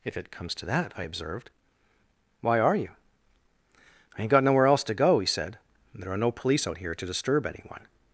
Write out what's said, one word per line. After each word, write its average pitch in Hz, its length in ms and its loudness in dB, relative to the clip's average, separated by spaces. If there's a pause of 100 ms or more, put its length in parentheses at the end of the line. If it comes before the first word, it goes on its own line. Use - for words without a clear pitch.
"If - 140 -6
it - 140 -10
comes 85 240 -8
to - 100 -14
that," 131 320 -2
I 90 60 -6
observed, 80 480 -8 (920)
"why 117 180 4
are 147 160 4
you?" 120 140 -4 (1300)
"I - 40 -6
ain't 110 100 0
got 135 120 6
nowhere 135 220 6
else 139 180 4
to 113 100 -4
go," 135 260 4
he 92 60 -2
said; 87 320 -4 (360)
there 92 180 -8
are 95 60 -2
no 117 140 0
police 135 340 0
out 80 120 -6
here 82 180 -6
to 95 100 -8
disturb 113 400 0
anyone." - 420 -12 (260)